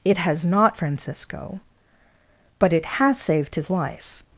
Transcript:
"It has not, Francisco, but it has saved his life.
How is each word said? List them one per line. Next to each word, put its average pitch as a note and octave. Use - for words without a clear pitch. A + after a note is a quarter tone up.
"It F#3+
has E3
not, G3+
Francisco, -
but F3+
it E3
has C4+
saved D3+
his D3+
life. -